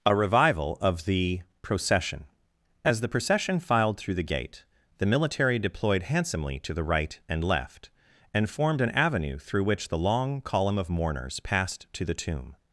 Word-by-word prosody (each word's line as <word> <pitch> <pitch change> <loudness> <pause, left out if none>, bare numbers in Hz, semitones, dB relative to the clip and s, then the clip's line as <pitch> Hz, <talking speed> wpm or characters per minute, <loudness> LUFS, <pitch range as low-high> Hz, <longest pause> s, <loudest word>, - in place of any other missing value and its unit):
A 105 - +6
revival 105 -1 +4
OF 85 -4 +1
THE 90 -2 0 0.2
PROCESSION 75 +1 0 0.6
As 115 -2 +3
the 120 - 0
procession 190 - +1
filed 110 -8 +2
through 95 - -4
the 90 - -1
gate, 70 -6 -5 0.3
the - - -1
military 135 +1 +3
deployed 100 -1 0
handsomely 125 - -2
to - - -6
the 85 - -3
right 75 -1 -1
and 80 0 -2
left 85 -6 -2 0.4
and 105 0 +2
formed 150 +5 +1
an 120 - +3
avenue 80 - +2
through 100 +7 -2
which 105 0 -1
the 85 - -2
long 130 +9 0
column 100 -4 0
of 95 - -4
mourners 80 -7 -3
passed 95 -2 -2
to - - -4
the - - -2
tomb. 75 -8 -7
95 Hz, 170 wpm, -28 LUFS, 85-120 Hz, 0.6 s, A